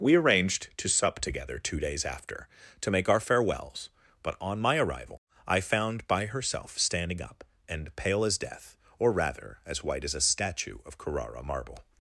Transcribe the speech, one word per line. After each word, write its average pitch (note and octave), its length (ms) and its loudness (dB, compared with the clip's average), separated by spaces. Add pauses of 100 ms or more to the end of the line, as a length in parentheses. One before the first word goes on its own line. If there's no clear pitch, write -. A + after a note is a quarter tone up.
We C#3+ 140 6
arranged G#2+ 640 4
to - 100 -2
sup - 300 2
together C2 400 -6
two - 200 -4
days D2 260 -2
after, - 420 -8 (340)
to - 80 0
make F#2+ 180 4
our G#2+ 120 6
farewells, G#2+ 720 0 (340)
but D#2+ 180 -2
on G2 180 -2
my B2 180 4
arrival C#2 420 -2 (280)
I F#2+ 140 4
found A2 460 0
by F#2+ 180 2
herself, - 540 -4
standing F2 420 0
up, - 220 -14 (260)
and D#2 260 -8
pale G2+ 300 2
as G#2+ 140 0
death, - 380 -10 (200)
or A#2 140 4
rather C2 520 -2
as D2+ 200 -6
white C#2 200 -2
as D2 120 -4
a - 60 -2
statue - 640 0
of - 100 -16
Carrara A#1+ 460 -6
marble. C2 380 -6 (240)